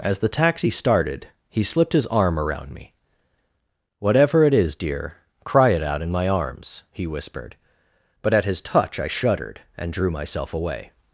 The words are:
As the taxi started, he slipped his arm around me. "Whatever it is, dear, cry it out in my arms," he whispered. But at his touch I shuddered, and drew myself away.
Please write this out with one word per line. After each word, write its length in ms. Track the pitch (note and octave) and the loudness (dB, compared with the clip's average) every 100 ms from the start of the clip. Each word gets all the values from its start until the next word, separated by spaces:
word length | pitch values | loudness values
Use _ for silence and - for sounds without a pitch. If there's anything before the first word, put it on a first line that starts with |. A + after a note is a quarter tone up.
As 160 | G2 G2 | -2 0
the 120 | A2 | 0
taxi 420 | - E3 E3 F3 | 2 0 2 -2
started, 560 | - B2+ G#2 D2 C#2 - _ _ | 0 2 2 2 -6 -12 _ _
he 140 | A2 | -2
slipped 320 | G#2 E3 E3 | 0 2 2
his 140 | D#3+ A#2+ | 2 2
arm 320 | A2+ F#2 E2 | 2 2 2
around 320 | D2 C#2+ C#2 | -2 -6 -10
me. 240 | C2 C2+ _ _ _ _ _ _ _ _ _ _ _ | -16 -18 _ _ _ _ _ _ _ _ _ _ _
"Whatever 440 | G#2 A#2+ C#3 E3 | 2 4 4 6
it 100 | D3+ | 6
is, 200 | C3 E2+ | 4 2
dear, 440 | - D#2+ C#2+ D2 - _ _ | -2 -6 -6 -8 -14 _ _
cry 260 | - C#3 B2+ | 0 4 4
it 140 | E2+ | 2
out 180 | D2+ D2 | -2 -4
in 80 | E2 | -2
my 180 | F2+ F#2 | -2 0
arms," 540 | F#2+ C#2 - - - _ | 0 -2 -8 -16 -18 _
he 160 | - E2+ | -8 -6
whispered. 520 | D2+ - - A#1 - _ _ _ _ _ _ | -6 -8 -12 -14 -18 _ _ _ _ _ _
But 120 | G#2 | 2
at 120 | G#2+ G2 | 2 2
his 160 | F#2 | -4
touch 360 | - C3 G2 - | 0 0 0 -6
I 100 | D2 | -6
shuddered, 520 | - B2 G2+ A1 - _ - | -2 0 -2 -6 -14 _ -10
and 140 | E2+ | -8
drew 180 | E2 F#2 | -2 -2
myself 440 | D#2 D2 D#2+ C2+ | -2 -6 -6 -6
away. 380 | D#2+ E2 B1 - _ _ | -6 -6 -6 -12 _ _